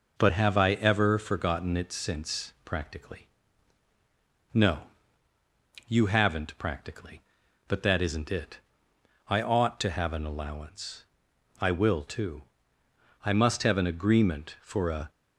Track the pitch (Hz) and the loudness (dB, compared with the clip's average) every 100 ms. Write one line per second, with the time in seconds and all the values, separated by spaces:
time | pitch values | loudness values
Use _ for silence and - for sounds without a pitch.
0 | _ _ 101 85 107 98 95 101 107 101 | _ _ 2 4 2 4 2 4 2 4
1 | 104 104 - 92 90 85 90 87 92 - | 2 0 -2 -2 -2 -2 -2 -2 -4 -8
2 | - 78 78 - - _ - 80 71 - | -6 -6 -6 -8 -10 _ -8 -8 -8 -14
3 | - - _ _ _ _ _ _ _ _ | -16 -20 _ _ _ _ _ _ _ _
4 | _ _ _ _ _ 113 101 78 - _ | _ _ _ _ _ 2 2 2 -10 _
5 | _ _ _ _ _ _ _ - - 113 | _ _ _ _ _ _ _ -20 -2 2
6 | 101 110 104 82 76 - 82 69 - - | 4 4 2 0 -8 -8 -8 -8 -14 -18
7 | - - _ _ _ _ _ 98 104 92 | -20 -20 _ _ _ _ _ -2 0 0
8 | 87 80 78 90 73 - _ _ _ _ | 0 -4 -6 -8 -8 -20 _ _ _ _
9 | _ _ - 101 113 117 117 - 101 85 | _ _ -4 -2 2 2 2 0 -4 -2
10 | 82 80 76 76 73 76 76 - - - | -4 -4 -6 -8 -8 -10 -14 -14 -14 -16
11 | _ _ _ _ _ _ 95 85 110 82 | _ _ _ _ _ _ -2 2 2 2
12 | - - 98 73 - _ _ _ _ _ | -4 -6 -6 -8 -18 _ _ _ _ _
13 | _ _ 107 101 117 - 117 98 90 85 | _ _ 0 4 4 2 2 2 0 0
14 | 98 113 101 76 78 - - 107 85 78 | 4 4 4 0 -10 -20 -6 -4 -2 -4
15 | 78 _ _ | -8 _ _